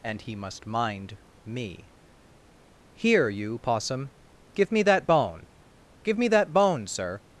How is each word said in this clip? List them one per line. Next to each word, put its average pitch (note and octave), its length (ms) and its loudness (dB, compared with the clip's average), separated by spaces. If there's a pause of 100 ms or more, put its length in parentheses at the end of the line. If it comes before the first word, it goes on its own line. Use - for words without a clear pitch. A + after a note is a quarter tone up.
And G#2+ 180 -8
he A2 140 -10
must G2 300 -12
mind G#2+ 520 -6 (280)
me. A2 440 -10 (1040)
Here, G3+ 360 2
you, G#2 300 -6
Possum, B2+ 520 -4 (420)
give G3 180 2
me G#3+ 120 2
that F#3+ 240 4
bone! A#2+ 400 2 (560)
Give G#3+ 140 0
me A#3+ 120 2
that G#3 240 4
bone, F3 340 2
sir!" F#2+ 340 -6 (200)